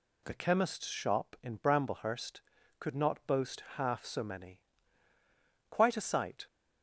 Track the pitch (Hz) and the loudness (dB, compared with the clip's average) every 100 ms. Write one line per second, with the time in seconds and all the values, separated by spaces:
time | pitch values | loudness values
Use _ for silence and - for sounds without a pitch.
0 | _ _ 135 120 - 180 190 - - - | _ _ -10 -4 2 2 2 -4 -8 -2
1 | 123 104 - - 127 110 143 143 131 95 | 2 2 0 -12 -10 0 4 4 2 -2
2 | 110 120 - - _ _ _ _ 160 135 | -4 -4 -8 -14 _ _ _ _ -6 2
3 | 151 - - 135 127 - - - 131 120 | 0 0 0 0 0 -8 -12 -4 -2 -2
4 | - - 107 95 90 92 _ _ _ _ | -4 -6 -4 -8 -10 -18 _ _ _ _
5 | _ _ _ _ _ _ _ - 233 226 | _ _ _ _ _ _ _ 4 6 4
6 | - 147 92 - - _ _ _ | -2 -2 -2 -8 -18 _ _ _